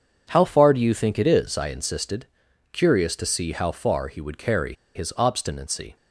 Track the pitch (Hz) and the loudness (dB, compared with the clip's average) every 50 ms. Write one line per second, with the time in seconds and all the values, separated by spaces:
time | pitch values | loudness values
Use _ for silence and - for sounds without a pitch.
0 | _ _ _ _ _ - - 165 185 - - 147 147 147 143 123 117 117 110 - | _ _ _ _ _ 0 2 2 2 4 6 6 6 8 6 4 2 2 2 2
1 | - 110 101 - 107 156 170 - - - - - 73 76 65 67 - - 85 - | 0 -2 0 0 2 4 4 2 2 -2 -6 -6 -6 -6 -6 -6 -8 -6 -6 -6
2 | - - 98 120 - _ _ _ _ _ _ _ _ _ - - 175 175 135 95 | -6 -6 -8 -10 -10 _ _ _ _ _ _ _ _ _ -4 0 2 4 4 4
3 | 85 80 - - - - - - 90 82 73 - 92 85 - - - 120 87 71 | 2 0 -4 -6 -4 -4 -4 -4 -4 -6 -4 -2 -4 -4 -4 -2 -2 -2 0 0
4 | 67 71 - 80 76 73 73 - - - 113 92 71 - - _ _ _ _ - | -4 -6 -10 -10 -10 -10 -12 -6 -2 0 0 0 0 -4 -8 _ _ _ _ -8
5 | 104 - - - 117 123 - - - - 73 69 67 - - - - - - _ | -8 -8 -2 0 0 0 0 -2 -6 -6 -8 -8 -8 -8 -8 -8 -8 -14 -16 _
6 | _ _ | _ _